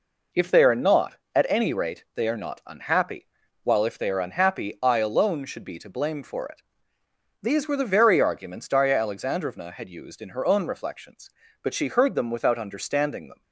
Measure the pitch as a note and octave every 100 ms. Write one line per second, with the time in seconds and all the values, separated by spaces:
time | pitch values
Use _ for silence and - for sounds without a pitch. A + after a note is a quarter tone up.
0 | _ _ _ - F3+ F3 C3+ A#2 E3 E3+
1 | D2 - _ C3+ - A3 G#3 G2+ E2+ F2+
2 | _ - A2+ A2+ D#2+ - - D2+ - E3+
3 | F3 - _ _ _ _ A#2+ A2 A2+ -
4 | G#2 F#2+ F2+ F#2+ F#3+ F#3+ G2+ - B2+ A#2
5 | G#2+ B2 G#3 D#3+ C3+ B2 F#2+ E2+ G#2 B2
6 | D3+ D3+ - F#2 B1+ - _ _ _ _
7 | _ _ _ _ A3 D4+ D4 C#4+ A#3+ F#3+
8 | A3+ E3+ G#2 E2+ F2+ F#2+ - C3+ C3+ C3
9 | A2 G2+ B2+ E3 D3+ F#2+ F2 F2+ G2 E2+
10 | D2 - G2 A#2 D3+ G3+ D#3+ F#2+ D2 -
11 | - _ - _ _ _ C3 - C#3 -
12 | C4+ D#3 A#2+ A#2 C3 A#2+ G#2 G2 - C#3+
13 | D3 A2 C#2+ - _